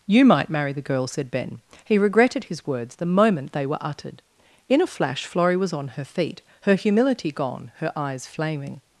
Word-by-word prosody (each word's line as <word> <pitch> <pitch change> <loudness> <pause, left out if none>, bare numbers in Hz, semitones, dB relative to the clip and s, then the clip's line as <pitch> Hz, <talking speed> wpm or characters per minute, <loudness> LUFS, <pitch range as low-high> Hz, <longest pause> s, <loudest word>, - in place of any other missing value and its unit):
"You 235 +7 +8
might 245 - +6
marry 145 -3 -2
the 145 - -7
girl," 130 -2 -2
said 130 +1 -6
Ben. 125 -2 -6 0.2
He 215 - +4
regretted 225 +5 +4
his 175 -6 -10
words 125 -4 -5
the 175 - -6
moment 185 -4 +3
they 145 -2 -3
were 150 +2 -2
uttered. 145 - -9 0.5
In 270 +5 +5
a 365 - +2
flash - - -3
Florrie 180 0 +2
was 190 -1 -1
on 140 -2 -6
her 145 +2 -9
feet, 165 +4 -4 0.2
her 200 -1 +5
humility 215 - +2
gone, 135 -3 -6
her 160 - -4
eyes 135 -4 -5
flaming. 150 -3 -6
155 Hz, 200 wpm, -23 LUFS, 140-205 Hz, 0.5 s, You